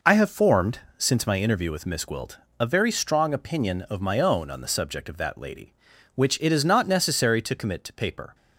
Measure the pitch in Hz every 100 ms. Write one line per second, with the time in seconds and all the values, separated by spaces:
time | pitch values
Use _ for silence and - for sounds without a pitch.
0 | - 214 202 - 208 101 92 - - _
1 | - 120 - 98 107 101 87 73 92 80
2 | - 71 60 - _ _ 117 175 226 -
3 | - 151 156 143 - 165 104 90 - 98
4 | 95 104 180 101 73 67 62 - 76 73
5 | - 76 76 - 67 - - _ _ -
6 | _ - 131 - 160 156 151 220 214 185
7 | - - 120 113 - 127 113 87 - -
8 | 101 - - _ _